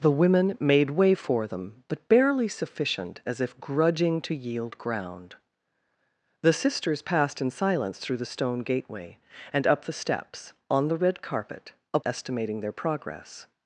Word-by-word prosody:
The 155 -1 +6
women 180 +5 +4
made 145 0 +5
way 190 +6 +6
for 130 -12 -1
them, 100 +5 -10
but 155 - -7
barely 255 +1 +6
sufficient, 145 - -4
as 125 +1 -5
if 125 -1 -3
grudging 165 +3 +2
to 160 - -4
yield 120 -4 -6
ground. 90 -6 -7 1.1
The 165 0 +6
sisters 160 - -1
passed 145 -5 +1
in 130 -2 -1
silence 170 - -1
through 130 - -3
the 120 -1 -7
stone 125 -2 -2
gateway 110 -9 -5 0.3
and - - +2
up - - +4
the - - -5
steps, - - -5 0.2
on 135 +2 +3
the 165 +1 0
red 180 +1 +1
carpet, - - -7 0.2
a - - +4
estimating 110 -4 -4
their 105 0 -5
progress. 155 -3 -6
140 Hz, 160 wpm, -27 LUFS, 120-165 Hz, 1.1 s, The